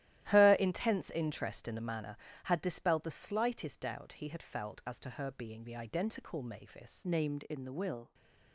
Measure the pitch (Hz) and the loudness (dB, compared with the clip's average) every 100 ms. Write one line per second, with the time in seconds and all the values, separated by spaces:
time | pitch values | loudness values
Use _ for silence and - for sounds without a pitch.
0 | _ - - 208 202 202 190 175 175 180 | _ -18 4 10 10 10 4 2 2 2
1 | - 165 156 - 107 - - 113 117 113 | 0 0 -2 0 -4 -4 -4 -4 -4 -4
2 | 107 104 - - - 170 180 - 185 160 | -6 -10 -16 -14 0 2 2 2 2 2
3 | 160 - - 208 240 233 151 - 123 117 | 0 -4 -2 0 0 0 -6 -4 -6 -6
4 | - - 147 160 - 120 107 92 - 123 | -12 -10 -8 -8 -8 -6 -6 -8 -8 -6
5 | 135 - 135 - 113 110 117 117 117 165 | -8 -6 -6 -6 -10 -10 -8 -8 -4 -2
6 | 214 - - 156 123 101 - - 117 - | -2 -4 -4 -6 -6 -10 -12 -16 -10 -6
7 | 180 165 151 143 - 147 131 139 196 120 | 0 2 2 -2 -6 -8 -6 -4 -4 -4
8 | 120 _ _ _ - | -10 _ _ _ -20